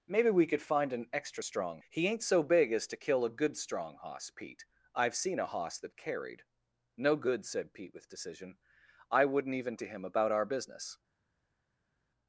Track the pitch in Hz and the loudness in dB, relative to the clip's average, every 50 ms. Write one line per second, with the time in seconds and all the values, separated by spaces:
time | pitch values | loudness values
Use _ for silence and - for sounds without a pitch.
0 | _ - 185 220 240 233 202 180 165 156 151 147 - - 156 143 147 135 127 117 | _ 2 2 4 4 6 6 6 6 6 4 -2 0 2 2 2 2 2 -2 -4
1 | 117 - - 147 - - - - - - - 107 92 87 82 80 - _ - 156 | -4 -4 -6 -6 -6 -6 -8 -8 -8 -4 -2 -2 -2 -2 -6 -8 -14 _ -2 0
2 | 165 196 226 220 - - 196 175 151 135 170 170 147 110 113 107 - - - - | 0 0 0 -2 2 4 4 4 6 6 6 6 6 6 2 -2 -2 -4 -10 -8
3 | - - 110 104 120 113 117 123 151 147 - - - - 117 95 82 80 73 - | 0 0 2 2 2 0 0 0 0 0 0 -4 -8 -6 -6 -6 -6 -8 -12 -12
4 | - 80 69 65 - - _ - - 69 - - - _ _ _ _ _ _ 127 | -12 -12 -12 -10 -12 -14 _ -14 -16 -16 -16 -20 -20 _ _ _ _ _ _ 0
5 | 120 120 - - - 185 180 123 95 - - 98 85 82 - - - 90 _ - | 0 0 0 -2 -2 -2 0 0 -2 -2 -2 -4 -4 -4 -6 -10 -12 -12 _ -10
6 | - 156 131 87 67 62 60 - - _ _ _ _ _ _ _ _ _ _ - | -8 -6 -6 -6 -6 -8 -12 -16 -20 _ _ _ _ _ _ _ _ _ _ -2
7 | 127 143 156 147 - 127 127 107 95 - - 104 85 - _ - 95 - _ 82 | 0 2 2 2 2 0 0 0 -4 -4 -4 -4 -6 -6 _ -14 -14 -14 _ -18
8 | - _ - - - 92 80 82 90 92 92 _ _ _ _ _ _ _ _ _ | -18 _ -16 -12 -12 -12 -12 -12 -14 -16 -16 _ _ _ _ _ _ _ _ _
9 | - _ 117 131 143 139 135 143 131 135 131 131 120 123 113 - 107 95 110 98 | -6 _ 4 4 4 4 4 0 0 0 -4 -4 -4 -6 -6 -8 -10 -10 -8 -10
10 | 92 90 - 110 110 110 107 107 107 104 135 - - - - - - - - _ | -10 -2 0 2 2 2 2 0 0 0 -2 -6 -6 -8 -12 -14 -14 -14 -14 _
11 | _ _ _ _ _ _ _ _ _ _ _ _ _ _ _ _ _ _ _ _ | _ _ _ _ _ _ _ _ _ _ _ _ _ _ _ _ _ _ _ _
12 | _ _ _ _ _ | _ _ _ _ _